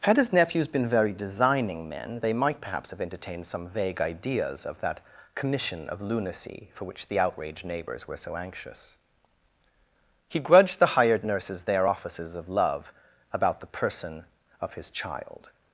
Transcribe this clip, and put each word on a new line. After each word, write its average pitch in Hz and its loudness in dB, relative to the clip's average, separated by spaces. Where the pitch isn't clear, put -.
Had 214 6
his 247 4
nephews 170 4
been 123 0
very 107 6
designing 101 2
men, 76 -8
they 113 2
might 135 0
perhaps 92 -6
have 92 -8
entertained 87 -6
some 87 -8
vague 95 -2
ideas 82 -2
of 73 -8
that 85 -4
commission 131 -2
of 92 -6
lunacy 101 -4
for - -10
which - -10
the 98 0
outraged 80 -2
neighbors 85 -8
were 76 -8
so 82 -8
anxious. - -10
He - -2
grudged 180 8
the - 6
hired 117 6
nurses 98 -4
their 95 2
offices 87 -4
of 85 -10
love 90 0
about 95 0
the 87 -12
person 82 -6
of 87 -6
his 82 -10
child. - -10